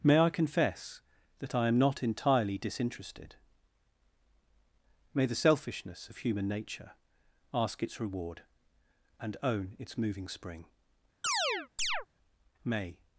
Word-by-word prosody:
"May 150 +1 +9
I 165 +1 +8
confess 160 -3 0 0.4
that - - -8
I 120 -2 +3
am 115 +1 +5
not 135 +2 +4
entirely 115 -3 +3
disinterested? 120 +3 -5 1.8
May 135 -1 +3
the 120 - -3
selfishness 155 +3 +2
of - - -16
human 100 -4 -1
nature 105 +1 -6 0.6
ask - - 0
its - - -5
reward, 95 -6 -5 0.8
and 105 -3 -6
own 105 -6 -1
its - - -12
moving 100 -5 -2
spring? 85 -3 -10 2.0
May 95 -6 -3
115 Hz, 110 wpm, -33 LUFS, 100-130 Hz, 2.0 s, May